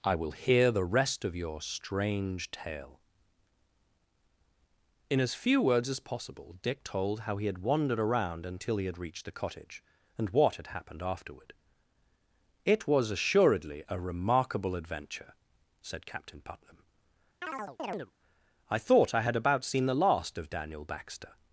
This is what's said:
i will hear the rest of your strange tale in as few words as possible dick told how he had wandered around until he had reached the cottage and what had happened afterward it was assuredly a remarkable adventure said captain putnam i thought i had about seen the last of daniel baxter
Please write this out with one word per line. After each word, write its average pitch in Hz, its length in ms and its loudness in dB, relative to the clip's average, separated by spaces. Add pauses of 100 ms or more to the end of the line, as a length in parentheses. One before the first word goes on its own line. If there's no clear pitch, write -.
i 92 120 4
will 80 160 -2
hear 123 400 6
the 101 140 2
rest 120 380 2
of 87 120 -4
your 80 260 -4
strange 98 880 -2
tale 69 500 -10 (2000)
in 135 80 2
as 127 160 0
few 269 260 2
words 123 280 4
as 135 100 -4
possible - 640 -10
dick 127 200 -4
told 101 380 -2
how 107 160 -4
he 104 80 -4
had 95 140 -2
wandered 127 400 0
around 101 460 0
until 92 320 -4
he 98 100 -2
had 87 100 -6
reached 87 280 -10
the 85 60 -10
cottage - 520 -8 (340)
and 107 140 -2
what 135 240 4
had - 120 -14
happened 80 360 -10
afterward 90 500 -8 (1120)
it 214 220 2
was 131 240 4
assuredly 90 800 4
a 90 100 -2
remarkable 95 760 0
adventure 78 600 -10 (480)
said - 240 -10
captain - 340 -12
putnam - 420 -16 (1900)
i 110 80 2
thought 220 340 6
i 117 80 2
had 117 160 0
about 127 280 2
seen 131 200 0
the 131 160 2
last 151 380 2
of 80 100 -8
daniel 78 360 -6
baxter - 500 -12 (180)